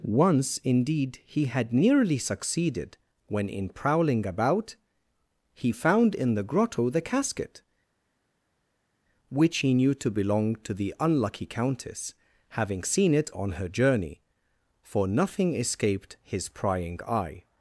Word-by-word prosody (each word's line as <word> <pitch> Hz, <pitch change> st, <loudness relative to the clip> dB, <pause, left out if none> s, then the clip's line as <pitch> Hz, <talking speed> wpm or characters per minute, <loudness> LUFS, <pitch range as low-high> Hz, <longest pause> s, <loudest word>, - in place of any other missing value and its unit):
Once, 135 Hz, -, +3 dB
indeed, 130 Hz, +1 st, +1 dB
he 150 Hz, 0 st, -1 dB
had 125 Hz, -3 st, -2 dB
nearly 215 Hz, -, +5 dB
succeeded, 155 Hz, -, -3 dB, 0.3 s
when, 105 Hz, -1 st, -2 dB
in 95 Hz, -1 st, -6 dB
prowling 140 Hz, -, +1 dB
about, 95 Hz, -3 st, 0 dB, 0.8 s
he 120 Hz, -, -1 dB
found 200 Hz, -, +4 dB
in 120 Hz, -4 st, 0 dB
the 100 Hz, -, -2 dB
grotto 145 Hz, -, +1 dB
the 165 Hz, +5 st, 0 dB
casket, 270 Hz, +8 st, -3 dB, 1.7 s
which 160 Hz, +5 st, +3 dB
he 135 Hz, -2 st, +3 dB
knew 130 Hz, +2 st, +4 dB
to 135 Hz, -2 st, -3 dB
belong 105 Hz, +1 st, 0 dB
to 110 Hz, 0 st, -8 dB
the 100 Hz, -1 st, -5 dB
unlucky 150 Hz, -10 st, 0 dB
Countess, 125 Hz, +3 st, -5 dB, 0.3 s
having 100 Hz, -5 st, -4 dB
seen 185 Hz, -, +4 dB
it 150 Hz, 0 st, +1 dB
on 100 Hz, 0 st, -5 dB
her 95 Hz, +1 st, -6 dB
journey; 115 Hz, -, +1 dB, 0.6 s
for 100 Hz, -2 st, -1 dB
nothing 180 Hz, -, +1 dB
escaped 110 Hz, -4 st, -2 dB
his -, -, -6 dB
prying 90 Hz, -3 st, -4 dB
eye. 110 Hz, -8 st, -4 dB
125 Hz, 130 wpm, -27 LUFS, 105-155 Hz, 1.7 s, nearly